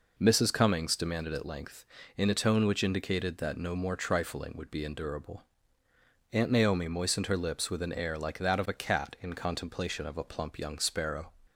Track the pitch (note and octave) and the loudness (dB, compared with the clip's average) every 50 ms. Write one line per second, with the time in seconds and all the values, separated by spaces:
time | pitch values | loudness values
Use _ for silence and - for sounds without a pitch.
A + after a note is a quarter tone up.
0 | _ _ _ _ F2+ A2 A2+ - B2 G#2+ - - A#2 G#2+ F#2+ E2 E2 E2+ - - | _ _ _ _ 6 6 6 6 4 2 4 4 4 6 6 2 0 -2 -2 -2
1 | E2+ E2+ E2+ E2 D#2+ D#2+ D#2 - - D#2 D2+ C#2+ - - - - - _ - - | 0 -2 -2 -4 -4 -4 -4 -4 -6 -6 -8 -8 -10 -12 -14 -20 -20 _ -20 -20
2 | - - _ - G2 G2+ G#2 - - A2+ A2 A2 G#2+ G#2 G2+ - - F#2+ E2+ - | -20 -12 _ 2 2 2 2 4 4 4 6 6 4 4 4 2 2 2 0 0
3 | - - F#2+ F2+ F2+ F2+ E2+ - E2 D2+ C#2+ - E2+ F2 F2 F2+ F#2 F#2 F2+ - | 0 0 0 0 0 -2 -2 -2 -4 -4 -4 -4 -4 -4 -2 -2 -2 -2 -2 -4
4 | - - F#2+ F2 E2 - - C#2+ - - - - D#2 - - D#2 D2+ D2+ D2+ - | 0 2 2 2 2 0 -6 -8 -8 -8 -8 -10 -12 -6 -6 -4 -4 -4 -6 -6
5 | D#2+ D2+ D2 D2+ - - E2+ - _ _ _ _ _ _ _ _ _ _ _ _ | -4 -4 -6 -6 -8 -10 -14 -14 _ _ _ _ _ _ _ _ _ _ _ _
6 | _ _ _ _ _ _ - A2 A2+ - B2 A#2 A2 G#2 F#2+ F2+ E2+ D#2+ E2 F2 | _ _ _ _ _ _ 0 0 2 4 6 6 6 6 4 2 0 -2 -2 -2
7 | F2+ F#2 - G#2+ F#2+ - G2+ F2+ F2 E2 D2+ - - - F#2 D#2+ F2 F2 - - | 0 0 0 0 2 0 0 0 0 -2 -2 -2 -4 -4 -2 -2 -2 -4 -2 -4
8 | E2+ E2 D#2+ D#2 D#2 D#2 - - F#2 F#2 F#2 F#2+ G2 G2+ G2 - - - G#2 D2 | -4 -4 -4 -2 -4 -4 -4 0 2 2 2 2 2 -2 -4 -6 -2 0 0 0
9 | C#2 - - - - F2+ E2+ - - F2+ E2+ - F2 E2+ - - F#2 F2 - - | 0 -6 -10 -10 -10 -10 -8 -4 -4 -4 -2 -2 -6 -6 -4 -4 -4 -4 -4 -6
10 | D2 D2+ D2+ E2 D#2+ _ - - D#2 D2+ - - D#2 D2+ D2+ D2 - - - E2+ | -6 -6 -6 -6 -8 _ -6 -6 -6 -6 -6 -8 -8 -8 -4 -2 -2 -2 0 -2
11 | D#2+ D#2 D2 D2 D2+ - _ - - _ _ | -2 -2 -4 -6 -8 -12 _ -20 -20 _ _